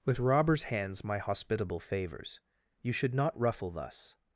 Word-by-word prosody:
With 130 -1 +1
robber's 150 +5 +5
hands 95 -4 -3
my 105 -1 -2
hospitable 100 -2 -1
favours 95 -2 -6 0.4
You 120 - -2
should 130 +1 +1
not 140 0 +1
ruffle 115 -6 0
thus. 85 - -10
110 Hz, 150 wpm, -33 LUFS, 95-130 Hz, 0.4 s, robber's